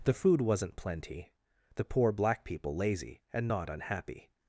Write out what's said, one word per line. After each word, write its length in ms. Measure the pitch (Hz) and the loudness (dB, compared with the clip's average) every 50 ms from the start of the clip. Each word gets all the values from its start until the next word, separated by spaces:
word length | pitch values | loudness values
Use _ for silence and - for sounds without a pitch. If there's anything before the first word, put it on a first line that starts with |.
| - | 2
The 100 | 139 127 | 0 0
food 260 | - - 190 175 147 | 4 6 6 6 6
wasn't 340 | 123 110 107 98 104 82 - | 4 2 2 2 0 -6 -8
plenty; 560 | - - 92 85 82 - - - - - _ _ _ _ _ _ _ _ _ - | -8 -6 -6 -6 -6 -8 -10 -12 -12 -12 _ _ _ _ _ _ _ _ _ -6
the 100 | - - | -6 -6
poor 260 | _ - 135 120 110 | _ 2 4 4 4
black 320 | 104 101 101 110 113 - _ | 4 4 2 2 2 0 _
people 320 | - 87 76 - 73 73 | -8 -8 -4 -4 -4 -2
lazy 460 | 85 98 107 104 87 65 58 62 _ _ _ | 0 0 0 0 -2 -4 -10 -14 _ _ _
and 160 | - 120 120 | -4 -4 -2
not 220 | 117 113 95 85 73 | 0 -2 -2 -2 -6
unhappy. 600 | 76 78 - - 104 92 - - - - - _ _ _ _ | -8 -8 -6 -6 -6 -6 -6 -10 -14 -14 -16 _ _ _ _